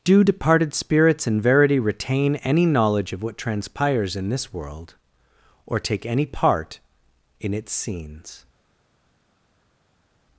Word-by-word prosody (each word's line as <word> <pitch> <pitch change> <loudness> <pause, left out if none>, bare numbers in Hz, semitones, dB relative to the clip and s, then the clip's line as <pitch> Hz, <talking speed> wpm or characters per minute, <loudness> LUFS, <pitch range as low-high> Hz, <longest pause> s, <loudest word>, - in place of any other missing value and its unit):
Do 195 +3 +6
departed 165 -6 +3
spirits 155 -2 +3
in 110 -2 0
verity 140 +4 +5
retain 135 +5 -1
any 150 +6 +1
knowledge 105 - +1
of 95 +3 -9
what 115 -2 -6
transpires 110 -1 -3
in 95 +1 -5
this 130 0 -4
world, 75 +3 -12 0.7
or - - -3
take - - -4
any 130 +6 -1
part 135 - -1 0.6
in 100 -1 -5
its 110 +1 -7
scenes? 80 -7 -6
125 Hz, 120 wpm, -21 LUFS, 105-145 Hz, 0.7 s, Do